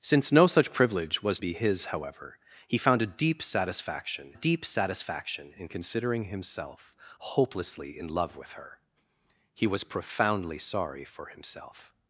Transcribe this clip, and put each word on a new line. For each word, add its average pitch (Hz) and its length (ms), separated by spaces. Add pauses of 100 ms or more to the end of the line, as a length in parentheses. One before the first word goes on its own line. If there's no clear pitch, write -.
Since 139 280
no 160 160
such - 260
privilege 95 480
was 101 180
be 90 140
his, 98 340
however, 71 520 (300)
he 120 100
found 127 240
a 110 60
deep 156 340
satisfaction 76 920
deep 165 320
satisfaction 90 920
in 90 100
considering 117 580
himself 92 720 (240)
hopelessly 85 800
in 80 120
love 82 280
with - 180
her. - 260 (760)
He 110 140
was 98 160
profoundly 95 760
sorry 71 460
for - 220
himself. - 680 (160)